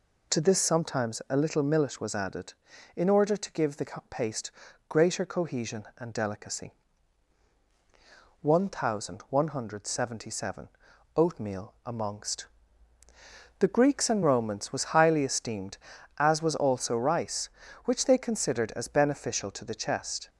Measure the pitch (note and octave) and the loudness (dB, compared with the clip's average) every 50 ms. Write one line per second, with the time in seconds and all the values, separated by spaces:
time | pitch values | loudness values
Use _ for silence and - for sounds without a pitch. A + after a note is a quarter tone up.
0 | _ _ _ _ _ _ - E3+ D3 F#3+ F#3+ - - - E3 E3 D#3+ - - C#3 | _ _ _ _ _ _ 0 4 4 4 4 4 4 2 2 2 2 0 -2 -2
1 | A#2+ A2+ A2 - - _ C3+ C#3 D3+ D#3 - D#3 C#3+ C#3+ D#3 D#3+ D3 B2 - - | -2 -2 -4 -8 -6 _ 2 2 2 2 2 0 2 4 4 2 2 0 -2 -6
2 | A2+ G#2+ - G#2 G2 F2+ - F2 F#2 - - _ _ _ - - - - _ - | -6 -4 -4 -4 -4 -4 -6 -8 -10 -10 -16 _ _ _ -20 -20 -20 -14 _ -2
3 | F3 F#3+ G3+ G3+ G#3 G3 G#3 G3 - - _ - D#3 C#3+ C#3+ - C#3 - - D#3 | 2 4 6 4 4 4 0 -4 -4 -8 _ 0 0 0 0 -4 -8 -8 -8 -14
4 | _ _ - - B2+ A2 A2 - - - _ - - - - _ _ _ - D#3 | _ _ -6 -4 -4 -4 -4 -6 -10 -10 _ -18 -20 -20 -20 _ _ _ 4 4
5 | E3 F3+ - - F#3 - - F3+ F3 - - B2 A2+ A2 A#2+ A2 G#2+ - _ - | 4 4 4 -2 -6 -2 -2 -2 -2 -2 -4 -6 -6 -6 -8 -10 -12 -14 _ -14
6 | B2 A#2 A2 - A2 G#2 G#2 - - - - - - - _ _ _ _ _ _ | -14 -8 -2 -2 -2 -2 -2 -6 -10 -10 -10 -10 -10 -14 _ _ _ _ _ _
7 | _ _ _ _ _ _ _ _ _ _ _ _ _ _ _ _ _ _ _ _ | _ _ _ _ _ _ _ _ _ _ _ _ _ _ _ _ _ _ _ _
8 | _ - - - - _ _ _ - D3 D#3 G3+ G3 F#3+ - - D3 A#2+ G#2+ G#2 | _ -20 -20 -20 -20 _ _ _ 2 4 4 4 4 0 -4 -2 -2 -2 -2 -2
9 | - - A2 G#2 - _ C3+ C3+ D3+ D3+ C3+ C3+ A#2 G2+ G#2 G#2 - - - - | -6 -10 -12 -14 -10 _ 0 0 0 0 -2 -8 -8 -8 -10 -10 -8 -6 -4 -4
10 | B2 A2+ A#2+ G#2 - A2+ - - - G2 F#2 - C2 - _ _ _ _ - _ | -4 -4 -4 -12 -10 -10 -10 -6 -6 -8 -8 -10 -16 -18 _ _ _ _ -20 _
11 | _ _ _ D3+ D#3+ F3 - - A2 G#2 F#2+ F#2 G#2 A2 _ _ _ B2 A#2+ A2+ | _ _ _ 2 2 2 2 -4 -6 -6 -6 -8 -10 -14 _ _ _ -10 -6 -4
12 | A2 G#2 G#2 G#2 - - - - - _ _ _ _ _ _ _ - _ _ _ | -6 -6 -6 -8 -8 -8 -8 -8 -10 _ _ _ _ _ _ _ -20 _ _ _
13 | - - _ - - - - - - - _ _ G3+ F#3 - A3+ B3 C#4+ C#4 - | -20 -20 _ -20 -20 -20 -20 -20 -20 -20 _ _ 0 2 4 4 4 4 4 2
14 | - - A#3 G#3 F3 D3+ C3 A#2+ A2+ A2 G#2 G2+ - - - C3 - - - D#3+ | 0 0 0 2 4 4 4 4 2 -2 -6 -6 -8 -8 -6 -6 -6 2 6 6
15 | D#3+ E3 D#3+ D3+ C#3 B2+ - - - B2 A2 G2+ F#2+ F#2+ - - - - - - | 6 6 6 2 0 0 -2 -4 -4 -4 -6 -6 -8 -10 -14 -16 -20 -20 -20 -20
16 | - _ _ - C#3+ D3+ D#3+ D#3 D#3+ D#3+ D3 - C#3+ C3+ B2+ B2 - - B2 A#2 | -20 _ _ 2 2 2 2 2 0 -2 0 2 2 0 0 0 -2 -4 -2 0
17 | A#2+ C#3+ E3+ D#3+ G#2+ - - - - - _ - - - - - - - B3+ - | 0 0 0 0 -4 -4 -6 -8 -8 -10 _ -20 -20 -20 -20 -8 -4 -2 -2 0
18 | - - B3+ B3 - - A3 - - - B2+ A#2+ A2+ G#2 - - A#2+ - - D3 | 4 4 4 4 2 -4 -4 -2 -2 -2 0 0 -2 -2 -4 -10 -10 -2 2 2
19 | C#3+ C#3+ C#3+ - - B2+ - - - G2 - - - - G#2+ - - - B2+ G2 | 2 2 0 -4 -6 -6 -6 -4 -6 -6 -10 -10 -10 -10 -8 -6 -2 -2 -2 -4
20 | - - - - - - _ | -4 -8 -10 -10 -10 -14 _